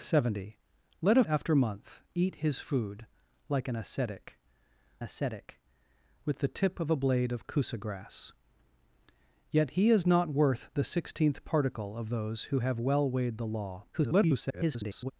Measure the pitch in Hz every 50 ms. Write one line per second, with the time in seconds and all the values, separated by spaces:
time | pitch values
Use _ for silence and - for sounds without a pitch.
0 | - - - 151 120 123 104 101 95 104 - _ _ _ _ _ _ _ _ _
1 | - 185 220 262 240 160 156 143 - - 156 143 127 110 101 101 _ - - -
2 | _ _ _ 175 180 190 - - 151 156 135 - - - 147 127 110 101 104 107
3 | 113 _ _ _ _ _ _ _ _ - 139 135 - - 117 113 110 - - -
4 | 127 107 101 92 _ - - _ _ _ _ _ _ _ _ _ _ _ _ _
5 | 120 107 - - - 117 110 101 - - - _ _ _ _ _ _ _ _ _
6 | _ _ _ _ _ 151 143 - - 127 - - 196 185 - - 165 143 165 135
7 | 135 131 127 127 123 117 123 117 - - - 151 127 - - 104 101 107 101 95
8 | 92 - - - - - - _ _ _ _ _ _ _ _ _ _ _ _ _
9 | _ - _ _ _ _ _ _ _ _ - 151 156 - - 180 202 233 226 202
10 | 160 180 180 175 175 156 139 143 151 139 127 - - - _ 147 135 - - 175
11 | - - - - 160 151 143 - _ - - 151 135 131 - - 107 101 104 117
12 | 113 110 120 113 110 107 110 110 - - 143 131 117 131 123 113 117 135 139 147
13 | 147 135 123 131 123 120 113 110 117 110 110 107 104 95 92 92 - _ - -
14 | 147 117 147 196 214 165 143 - - 143 - - 170 160 139 120 107 104 95 -
15 | 120 131 _